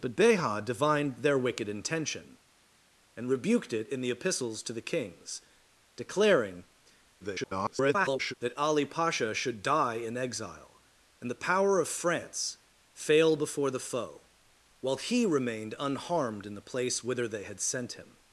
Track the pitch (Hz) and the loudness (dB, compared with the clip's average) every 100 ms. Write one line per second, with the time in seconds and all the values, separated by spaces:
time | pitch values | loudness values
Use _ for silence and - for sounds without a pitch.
0 | 127 113 226 208 135 104 104 117 151 147 | -4 4 6 6 2 0 -2 2 4 4
1 | 147 117 143 139 123 110 104 104 - 160 | 2 2 4 4 2 0 -4 -4 -4 -2
2 | 143 - 73 64 _ _ _ _ _ _ | -4 -6 -12 -20 _ _ _ _ _ _
3 | _ - 123 131 147 233 - 113 110 131 | _ -8 -2 0 4 2 2 -4 -2 -2
4 | 127 117 - - 120 110 - 113 - - | -2 -2 -2 -2 -4 -6 -8 -8 -4 -4
5 | 107 85 - - - _ _ _ _ - | -4 -10 -14 -14 -14 _ _ _ _ -14
6 | 120 185 208 165 101 90 - _ _ _ | -6 2 6 6 2 -8 -18 _ _ _
7 | _ _ 98 92 - 95 101 - 135 104 | _ _ -8 -6 -4 -2 -2 2 2 2
8 | 92 135 - - 123 143 147 151 139 - | 0 0 -4 -4 -6 -2 2 2 0 0
9 | 165 - 117 104 135 110 135 151 127 117 | -2 0 -2 -2 -4 -4 0 2 2 -2
10 | 113 120 127 113 101 78 - - _ _ | -6 -4 -4 -6 -8 -12 -20 -20 _ _
11 | _ _ 120 120 - 185 196 190 151 - | _ _ -8 -4 0 4 4 4 2 0
12 | 175 156 85 - - - _ _ _ - | 0 0 -4 -6 -8 -8 _ _ _ -10
13 | - 151 160 156 151 - 139 127 - 127 | 4 6 6 4 0 0 -2 -2 -4 -6
14 | 92 71 _ _ _ _ _ _ 127 135 | -6 -12 _ _ _ _ _ _ -2 -2
15 | - 240 226 147 123 110 110 - 139 131 | 0 2 4 2 0 -4 -8 -4 -4 -4
16 | - 175 123 107 101 101 - 127 123 - | -2 -2 0 -4 -8 -12 -8 -4 -2 -2
17 | 113 123 120 104 98 98 - 131 123 - | -2 0 0 -4 -8 -4 -4 -2 -6 -10
18 | - - _ | -16 -20 _